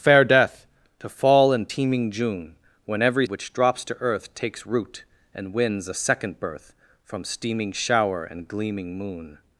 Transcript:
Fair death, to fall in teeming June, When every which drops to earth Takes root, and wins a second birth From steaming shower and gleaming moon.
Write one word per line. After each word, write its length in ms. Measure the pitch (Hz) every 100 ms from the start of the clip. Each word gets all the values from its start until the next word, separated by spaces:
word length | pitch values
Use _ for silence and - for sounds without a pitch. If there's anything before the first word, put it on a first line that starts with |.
Fair 240 | 151 143
death, 400 | 123 131 113 - _ _ _ _
to 100 | 107
fall 460 | - 135 139 135
in 140 | 123
teeming 480 | 98 - 135 127 113
June, 420 | 101 117 95 78 80 _ _
When 180 | - 107
every 240 | 123 127
which 280 | 120 98 -
drops 300 | - 127 123
to 140 | - 120
earth 340 | 123 104 -
Takes 320 | - 117 -
root, 380 | 101 120 98 - - _ _
and 180 | - 95
wins 360 | 104 117 101 90
a 60 |
second 440 | 92 - 127 107 82
birth 340 | 90 76 - _ _ _
From 200 | _ 104
steaming 480 | 87 - 120 113 104
shower 500 | 92 - 120 104 90
and 240 | 82 85 85
gleaming 500 | 104 107 101 87 92
moon. 440 | 98 87 80 76 _